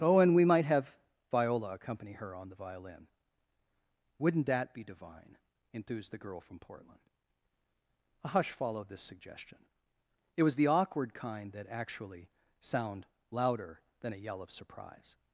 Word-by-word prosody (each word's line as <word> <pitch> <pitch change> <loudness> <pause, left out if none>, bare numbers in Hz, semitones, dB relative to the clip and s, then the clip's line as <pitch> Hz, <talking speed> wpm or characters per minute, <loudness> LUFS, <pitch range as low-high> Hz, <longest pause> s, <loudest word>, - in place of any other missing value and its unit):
"Oh, 180 +4 +8
and 180 -2 +9
we 175 0 +9
might 165 -2 +7
have 145 -2 +2 0.3
Viola 120 -5 +1
accompany 105 0 -10
her 100 -2 -11
on 95 +1 -13
the 95 - -18
violin! 95 -2 -13 1.1
Wouldn't 160 -1 +2
that 130 -2 0
be 115 - -12
divine!" 80 -5 -19 0.4
enthused 110 -2 -8
the - - -9
girl - - -11
from - - -19
Portland. - - -21 1.2
A - - -6
hush - - +2
followed 105 -3 -5
this 95 -2 -12
suggestion. 95 -2 -13 0.8
It 165 - +6
was 155 -5 +4
the 150 0 +5
awkward 150 - +2
kind 105 -4 -9
that 100 -1 -12
actually 105 -5 -9 0.3
sound 100 -5 -4 0.2
louder 120 -9 -2 0.2
than 120 -2 -6
a - - -13
yell 100 -2 -9
of 90 - -14
surprise. - - -15
110 Hz, 155 wpm, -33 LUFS, 95-135 Hz, 1.2 s, and